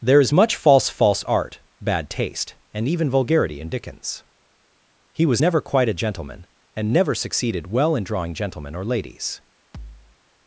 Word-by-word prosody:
There 135 +5 +7
is 140 +1 +2
much 210 +9 +5
false 140 -5 +6
false 100 -1 +2
art, - - -1 0.2
bad - - -2
taste, - - -4 0.2
and 110 +3 -3
even 165 -2 0
vulgarity 130 - +1
in 80 +2 -9
Dickens. - - -7 0.9
He 165 - +1
was 135 -2 +2
never 160 +1 +3
quite 130 -3 +1
a 110 - +1
gentleman, 85 -6 -6 0.3
and 110 0 -2
never 180 +6 +3
succeeded 95 -8 -2
well 145 +8 +2
in 115 -9 -1
drawing 85 -2 -4
gentlemen 75 -1 -7
or 90 +2 -7
ladies. 120 +2 -5
120 Hz, 160 wpm, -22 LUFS, 95-145 Hz, 0.9 s, There